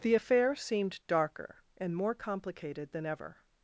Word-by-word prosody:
The 230 -1 +6
affair 250 +4 +6
seemed 200 -8 -2
darker 160 -2 +1 0.2
and 185 -2 -3
more 205 +6 +1
complicated 175 - -7
than 160 -1 -4
ever. 155 0 -7
190 Hz, 150 wpm, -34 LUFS, 160-225 Hz, 0.2 s, The